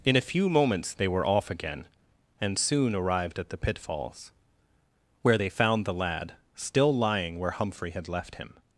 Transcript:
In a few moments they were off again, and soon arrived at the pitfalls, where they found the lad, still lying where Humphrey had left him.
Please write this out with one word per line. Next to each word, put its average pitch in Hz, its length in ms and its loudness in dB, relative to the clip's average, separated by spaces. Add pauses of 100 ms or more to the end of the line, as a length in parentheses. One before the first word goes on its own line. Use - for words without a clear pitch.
In 131 120 4
a 127 60 6
few 185 280 0
moments 135 440 2
they 98 180 -2
were 90 160 0
off 98 260 2
again, 76 380 -8 (500)
and 101 180 -2
soon 135 380 0
arrived 90 440 0
at 90 100 -8
the 82 80 -8
pitfalls, - 720 -6 (920)
where 117 140 6
they 101 140 0
found 110 360 2
the 98 80 -2
lad, 87 420 -4 (200)
still 139 380 2
lying 101 440 0
where 87 140 -2
Humphrey 95 400 -4
had 85 160 -8
left 87 280 -6
him. - 200 -14 (220)